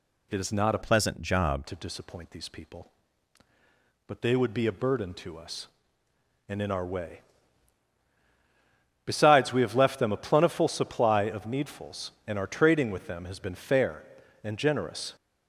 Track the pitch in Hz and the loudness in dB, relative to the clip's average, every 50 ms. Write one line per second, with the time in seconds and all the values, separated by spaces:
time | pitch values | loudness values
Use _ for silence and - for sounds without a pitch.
0 | _ _ _ _ _ _ - 98 92 - 110 101 104 110 104 98 - - 113 110 | _ _ _ _ _ _ -6 -4 -4 -2 0 2 2 2 2 -2 2 2 4 4
1 | - - - - 82 - 92 92 90 78 69 69 69 - - - - 82 - - | 4 0 -4 -6 -4 0 2 2 2 2 0 -2 -4 -10 -14 -12 -10 -12 -10 -12
2 | - - - 90 82 _ - 85 85 - - - 80 _ - 87 85 _ _ _ | -14 -14 -14 -16 -16 _ -16 -16 -14 -14 -14 -16 -18 _ -18 -18 -18 _ _ _
3 | _ _ _ _ _ _ _ _ _ _ _ _ _ _ _ _ _ _ _ _ | _ _ _ _ _ _ _ _ _ _ _ _ _ _ _ _ _ _ _ _
4 | _ - 101 - - 117 120 127 127 113 101 127 113 110 95 90 123 131 135 120 | _ -14 -10 -2 0 2 2 2 2 0 0 0 0 0 0 0 -2 -2 0 -2
5 | 104 87 92 - - 92 80 80 80 82 - - - _ _ _ _ _ _ _ | -4 -8 -8 -12 -12 -14 -14 -14 -14 -14 -14 -14 -14 _ _ _ _ _ _ _
6 | _ _ _ _ _ _ _ _ _ - 101 101 104 101 98 92 90 87 95 92 | _ _ _ _ _ _ _ _ _ -8 -4 -4 -2 -2 -2 -2 -2 -4 -4 -6
7 | 85 78 76 - _ _ _ _ _ _ _ _ _ _ _ _ _ _ _ _ | -6 -8 -14 -20 _ _ _ _ _ _ _ _ _ _ _ _ _ _ _ _
8 | _ _ _ _ _ _ _ _ _ _ _ _ _ _ _ _ _ _ _ _ | _ _ _ _ _ _ _ _ _ _ _ _ _ _ _ _ _ _ _ _
9 | _ - 107 - - 151 151 139 123 - 123 127 123 101 110 127 135 135 - - | _ -8 2 6 8 8 8 8 6 4 2 2 2 2 4 4 4 4 4 0
10 | 127 107 101 - - - 156 151 165 160 - - 170 143 - - 135 - - - | 0 0 0 -4 0 2 4 4 4 4 2 0 0 0 0 -4 -6 -6 0 2
11 | 123 110 107 104 101 107 98 104 95 107 123 139 147 - - - 73 73 76 - | 4 4 4 4 2 0 -4 -8 -8 -6 -6 -6 -6 -6 -10 -16 -16 -16 -14 -14
12 | - - _ _ _ - 104 101 98 - - - 165 160 165 151 131 110 98 90 | -14 -14 _ _ _ -8 -6 -4 -4 -6 2 4 6 6 6 4 2 -2 -4 -6
13 | - - 90 87 87 90 98 - - 98 90 - - - 139 135 123 90 76 - | -8 -8 -10 -10 -8 -10 -12 -8 -8 -8 -8 -10 -2 0 2 2 2 0 -2 -8
14 | - - - - - _ _ _ - 107 107 104 135 147 151 117 85 - - - | -16 -20 -20 -20 -20 _ _ _ -10 -8 -8 -2 0 0 0 0 -4 -6 -8 -10
15 | - - - _ _ _ _ _ _ | -12 -12 -14 _ _ _ _ _ _